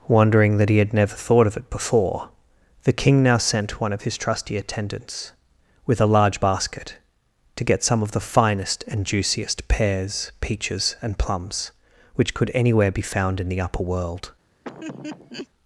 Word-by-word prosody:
Wondering 110 -2 +5
that 105 0 +3
he 105 -1 +5
had 105 0 +1
never 105 -1 +2
thought 115 -1 +4
of 100 - -4
it - - -10
before, - - -1 0.5
the - - +3
king 140 -1 +4
now 125 -2 +5
sent 105 -1 -1
one 110 -3 -2
of 100 - -7
his 115 -2 -4
trusty 110 -2 -4
attendants, 100 +1 -8 0.5
with - - +1
a 105 - +5
large 105 -3 +3
basket, 95 -1 -2 0.6
to - - -5
get - - +1
some 115 -3 +3
of 105 0 -4
the 115 - -3
finest 105 -4 +1
and 100 -5 -5
juiciest 100 -1 -1
pears, 100 -2 -2
peaches 95 +4 -2
and 105 -5 -6
plums 100 0 -4 0.4
which - - +1
could - - -2
anywhere 115 -6 +3
be 105 - -5
found 95 -2 -2
in 90 - -5
the 95 0 -3
upper 95 +2 -6
world. 90 -1 -6
105 Hz, 165 wpm, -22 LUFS, 95-110 Hz, 0.6 s, Wondering